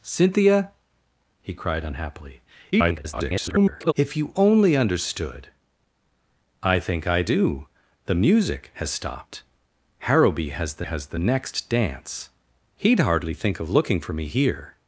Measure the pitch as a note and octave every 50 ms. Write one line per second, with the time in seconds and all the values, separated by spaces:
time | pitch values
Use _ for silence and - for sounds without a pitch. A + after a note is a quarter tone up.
0 | _ - - - F3 F#3+ F#3+ G#3 G3 G3 G3 G3+ F#3+ G3 _ _ _ _ _ _
1 | _ _ _ _ _ _ _ _ _ - E2 - - F2+ D#2+ D#2+ D#2 D#2 C#2+ C#2
2 | D#2+ D2 - - D2 C2+ C2+ - _ _ - - - _ - A3 F2 E2+ E2+ -
3 | - D2+ - - D#2 C#2 F2 G2 - - - G2+ - - - - - E3+ D3+ -
4 | C#3+ - - D3+ D3+ D3 - F#3+ G3 G#3 A3 A3 G#3 F#3 D3 C3+ B2+ G2+ F2+ F2
5 | - - - - D#2+ C#2 B1 C2+ - - _ _ _ _ _ _ _ _ _ _
6 | _ _ _ _ _ _ _ _ _ _ _ _ - F#2+ F#2 F2+ - - F2+ E2
7 | - F2+ F2 F2 F2 F2 C3+ G3 G3+ B2+ D2 C2+ C#2+ _ _ _ _ _ _ _
8 | _ - F#2 E2+ G2+ D3 G#3+ A#3 G3 A2 C#2 C2 - - _ - E2+ - - -
9 | - D2 B1+ - - _ - - _ _ _ _ _ _ _ _ _ _ _ _
10 | - - C3 D#3 D3 G#2 D#2 D#2+ D#2 D2 D2 D#2 E2 D#2 - - F2 E2 D#2+ D#2
11 | C#2+ - - E2 E2+ G#2 C3 C3 - - - - - _ A#2 A#2+ A2 D#2 C2+ C2
12 | - - - - - - _ _ _ _ _ _ _ _ _ _ - A3 B3 G#3
13 | C#3+ F#2+ E2+ D#2+ E2+ E2 D#2+ - - G#2 F2+ - E2+ D#2 F#2+ C#3+ D#3+ - G#2 E2
14 | - - D#2+ D#2+ D#2 D2+ D2 B2+ C#3+ A#2+ D#2 - - - _ _ _